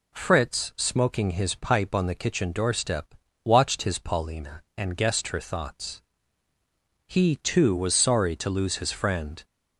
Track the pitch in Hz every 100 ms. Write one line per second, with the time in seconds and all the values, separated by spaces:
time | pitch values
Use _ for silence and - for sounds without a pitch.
0 | _ - - 175 123 - - - - 127
1 | 123 - 98 85 95 - - 120 98 101
2 | 90 85 117 - 92 85 117 117 - 80
3 | - - _ _ - 117 139 - 101 87
4 | - 85 80 80 76 76 _ - 95 87
5 | 113 - - 82 - 82 71 - - -
6 | _ _ _ _ _ _ _ _ _ _
7 | _ 185 180 143 - 185 135 87 92 -
8 | - 120 92 80 101 95 95 - 85 -
9 | 104 90 76 80 - _ _